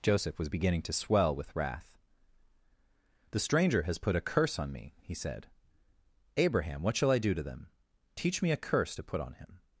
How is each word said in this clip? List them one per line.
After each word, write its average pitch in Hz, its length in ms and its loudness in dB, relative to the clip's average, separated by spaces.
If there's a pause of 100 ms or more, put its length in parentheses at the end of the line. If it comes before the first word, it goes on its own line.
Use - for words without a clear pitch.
Joseph 101 380 2
was 78 100 -2
beginning 85 360 2
to 78 100 -6
swell 92 420 4
with 73 200 -8
wrath. 69 420 -6 (1300)
"The 107 80 -2
stranger 147 440 2
has 82 140 -2
put 95 180 0
a 85 60 2
curse - 360 0
on 71 140 -4
me," 62 300 -12
he - 120 -10
said. 64 340 -8 (920)
"Abraham, 85 440 0
what 101 140 0
shall 135 160 4
I 127 80 4
do 104 140 2
to 80 100 -2
them? 64 260 -10 (460)
Teach - 260 -2
me 175 100 2
a 151 60 2
curse - 380 0
to 85 100 -10
put - 180 -4
on 64 140 -8
him!" 80 260 -20 (200)